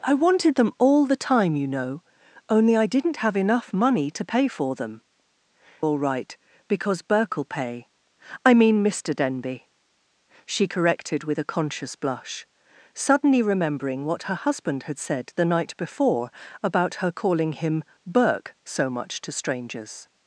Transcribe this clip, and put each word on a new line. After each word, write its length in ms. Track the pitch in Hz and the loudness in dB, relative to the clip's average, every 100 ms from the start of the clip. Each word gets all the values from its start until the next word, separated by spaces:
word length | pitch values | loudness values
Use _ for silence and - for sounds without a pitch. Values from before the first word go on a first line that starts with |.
"I 120 | - | 0
wanted 400 | 277 330 370 330 | 2 4 4 2
them 180 | 269 226 - | 4 0 4
all 260 | 254 294 | 4 6
the 100 | 269 | 4
time, 400 | - - 254 185 | 0 2 2 2
you 120 | 147 139 | 0 -2
know, 340 | 135 127 139 _ _ _ - - | -4 -6 -8 _ _ _ -20 0
only 260 | 220 226 | 4 6
I 120 | 226 220 | 4 2
didn't 300 | 262 339 294 | 2 0 0
have 200 | 220 196 | -2 0
enough 340 | 196 240 - | 2 0 0
money 380 | 185 254 226 143 | 0 2 2 -2
to 140 | - | -6
pay 220 | 190 240 269 | -2 0 0
for 260 | - 135 | -2 -4
them. 280 | 131 117 110 _ _ _ _ _ _ _ _ | -4 -8 -10 _ _ _ _ _ _ _ _
All 180 | 156 147 | -2 0
right 380 | 139 131 104 - _ _ _ | 0 -2 -6 -16 _ _ _
because 340 | 190 208 185 | -2 -2 -4
Burke'll 420 | - 214 220 - | 0 0 0 -4
pay 440 | 135 - 123 120 - _ _ _ - - | -6 -6 -6 -8 -16 _ _ _ -20 0
I 100 | 254 | 6
mean, 280 | 240 220 214 | 8 8 6
Mister 320 | 208 - - | 2 -2 -6
Denby," 540 | 143 135 131 127 127 _ _ _ _ _ _ _ _ | -2 -2 -2 -8 -10 _ _ _ _ _ _ _ _
she 240 | - - 190 | -10 -2 -2
corrected 560 | 190 170 - - 151 | 2 0 0 -4 -6
with 140 | 151 151 | -2 -4
a 80 | 147 | -4
conscious 500 | - 151 - 131 - | -4 -4 -4 -10 -6
blush, 500 | 143 123 - - - _ _ - _ | -6 -6 -10 -16 -16 _ _ -20 _
suddenly 480 | - - 277 294 262 | -6 0 2 4 4
remembering 640 | 214 190 160 143 139 131 | 2 2 0 -2 -4 -4
what 200 | 143 170 | -4 -6
her 100 | - | -6
husband 500 | 170 190 185 - 135 | -4 -2 -2 -4 -6
had 140 | - 143 | -6 -10
said 340 | - 139 123 - | -6 -6 -4 0
the 100 | 175 | 2
night 280 | 170 151 - | 2 -2 -8
before 520 | 170 - 277 127 123 - - - | -10 0 0 2 -4 -12 -20 -6
about 340 | 196 180 180 - | -2 0 -2 -2
her 160 | 185 | -6
calling 420 | - 196 170 160 | -2 -2 0 -2
him 300 | 151 160 156 - _ - | -2 -4 -4 -6 _ -2
"Burke" 480 | 233 226 101 - _ - | 0 2 0 -8 _ -10
so 240 | - 135 | -4 -2
much 320 | 123 - - | -4 -8 -10
to 100 | - | -10
strangers. 760 | - - 127 120 117 107 - - _ | -8 -6 -6 -8 -12 -12 -18 -20 _